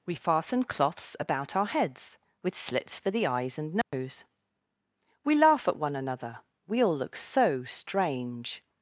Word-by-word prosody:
We 175 - -4
fasten 165 - +1
cloths 150 - -1
about 140 +6 -2
our 200 +2 +3
heads, 300 +8 0 0.3
with - - -2
slits - - -2
for 195 - -1
the 230 +2 +1
eyes 125 +2 0
and 155 +2 -5
nose. 135 - -2 1.0
We 300 +1 +4
laugh 310 -2 +7
at - - +2
one 145 -2 -2
another, 125 -4 -6 0.3
we 235 +4 +3
all 175 -8 +4
look 130 -2 -6
so 230 - +2
strange. 125 -7 -3
155 Hz, 155 wpm, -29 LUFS, -, 1.0 s, laugh